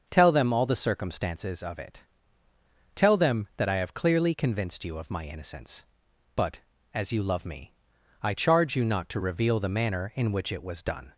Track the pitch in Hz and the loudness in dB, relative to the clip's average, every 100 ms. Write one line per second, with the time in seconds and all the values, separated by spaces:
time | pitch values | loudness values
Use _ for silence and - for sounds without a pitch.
0 | _ - 180 151 127 117 127 127 120 101 | _ 6 6 6 4 2 2 0 0 -2
1 | 95 - 92 85 101 87 87 82 - - | -4 -4 -4 -4 -6 -6 -8 -10 -14 -18
2 | _ _ _ _ _ _ _ _ _ - | _ _ _ _ _ _ _ _ _ 4
3 | 196 208 156 113 101 - 101 95 92 - | 4 6 4 2 -2 -2 0 0 -2 0
4 | 170 165 170 165 131 101 90 - 87 80 | 2 2 2 0 -2 0 -4 -6 -8 -8
5 | 80 87 78 78 73 69 60 - _ _ | -6 -8 -8 -10 -10 -10 -12 -14 _ _
6 | _ _ _ - 87 - _ _ _ 117 | _ _ _ -2 -2 -4 _ _ _ -6
7 | 98 110 98 90 92 71 - _ _ _ | -2 0 0 -2 -4 -12 -16 _ _ _
8 | _ _ 107 101 - 165 160 131 113 101 | _ _ -4 0 4 4 4 0 0 0
9 | 85 107 92 85 117 113 98 104 113 92 | -2 -4 -4 0 0 2 0 -2 -2 -4
10 | 98 - 117 98 - 92 92 85 - 104 | -6 -2 -2 0 -4 -6 -8 -8 -6 -8
11 | 65 | -12